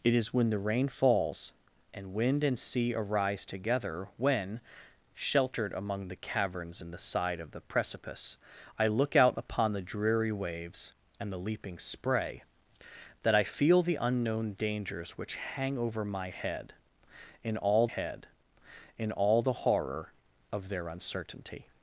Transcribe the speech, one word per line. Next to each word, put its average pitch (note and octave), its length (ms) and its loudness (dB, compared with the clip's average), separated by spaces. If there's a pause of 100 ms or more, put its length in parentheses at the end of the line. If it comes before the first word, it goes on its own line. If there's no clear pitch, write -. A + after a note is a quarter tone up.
It A#2+ 120 6
is A2+ 180 2
when A#2+ 160 4
the G#2+ 100 0
rain A2 280 0
falls, G2+ 640 2 (420)
and G2 200 -10
wind C3 300 2
and C3 140 2
sea A#2+ 380 0
arise G2+ 500 0
together G2 640 -4 (100)
when, A#2 420 0 (540)
sheltered B2 600 0
among G2 340 -4
the F#2 80 -8
caverns F#2 640 -4
in E2+ 100 -10
the F2 80 -10
side F2+ 420 -2
of D#2+ 120 -10
the E2+ 80 -10
precipice, - 760 -4 (400)
I A2 100 4
look A#2 260 2
out B2+ 220 8
upon A2 380 0
the G2 80 -2
dreary A2 500 0
waves E2+ 600 -6 (260)
and G#2 100 -4
the F#2 100 -4
leaping G2 380 -6
spray G#2 680 -2 (800)
that A2 100 6
I G#2+ 100 8
feel F3 380 6
the E3+ 180 0
unknown A2+ 580 0
dangers G#2 600 -4
which - 180 -8 (200)
hang C3+ 220 -2
over A2+ 280 -2
my F#2+ 260 -4
head D#2+ 400 -6 (720)
in A2 140 0
all G#2+ 280 4
head D#2+ 400 -6 (720)
in A2 140 -2
all G#2+ 280 4
the A#2+ 220 -2
horror D#2+ 460 0 (440)
of F#2+ 180 -6
their F2 180 -2
uncertainty. - 800 -6 (160)